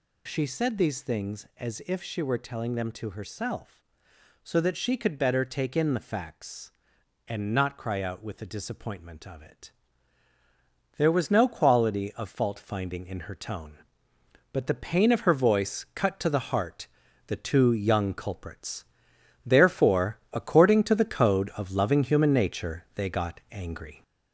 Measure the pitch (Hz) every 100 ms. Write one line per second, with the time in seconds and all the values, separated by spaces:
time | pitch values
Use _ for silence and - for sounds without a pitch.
0 | _ _ - - 147 - 247 208 165 135
1 | - 113 98 104 - _ 120 107 - 185
2 | - - 139 120 - 117 117 120 113 -
3 | 113 95 98 - 247 208 - _ _ _
4 | _ _ _ _ - 170 170 170 - 247
5 | 202 143 131 127 127 - 131 160 160 120
6 | - 104 82 _ - - - _ _ _
7 | _ _ - 113 104 120 143 - 117 101
8 | 95 90 107 - 95 104 - 113 117 95
9 | 82 80 98 80 73 _ - _ _ _
10 | _ _ _ _ _ _ _ _ _ -
11 | 151 175 160 202 240 - 147 123 113 101
12 | 98 - 107 - 107 101 - 98 92 87
13 | 90 92 - 95 - 92 78 76 _ _
14 | _ _ _ _ _ 135 127 127 - 175
15 | 220 233 - 139 123 101 98 - - -
16 | 196 - 165 143 - 120 85 - - _
17 | _ _ _ - - 139 123 117 104 107
18 | 101 - - 90 - - - - _ _
19 | _ _ _ _ 120 127 180 - 127 92
20 | 95 - _ 117 - 156 185 214 208 214
21 | 226 - 117 95 98 - 95 95 104 143
22 | 135 147 151 135 95 - 87 82 _ -
23 | 95 92 85 - _ 104 87 80 78 -
24 | _ _ _